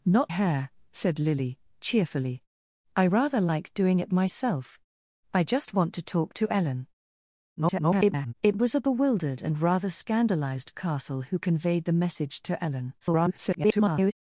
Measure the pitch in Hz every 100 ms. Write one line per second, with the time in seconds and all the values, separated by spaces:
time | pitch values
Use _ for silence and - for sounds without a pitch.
0 | - 208 285 170 196 139 135 - - -
1 | 190 151 151 139 127 131 - _ - 233
2 | 170 143 131 127 _ _ _ _ _ -
3 | 185 208 285 254 175 156 - - 185 180
4 | - 180 185 - 254 147 - - _ _
5 | _ _ _ 185 170 269 - 196 165 -
6 | - 175 156 - 214 202 156 127 127 _
7 | _ _ _ _ _ - 160 185 156 196
8 | 202 143 131 - 208 202 240 285 277 247
9 | 277 214 151 131 - 151 165 185 190 -
10 | - 220 233 170 139 131 - - 180 147
11 | - 135 131 180 185 160 175 175 165 170
12 | 175 - 147 - - 180 165 131 127 -
13 | - 165 170 - - 180 208 208 208 160
14 | 190 -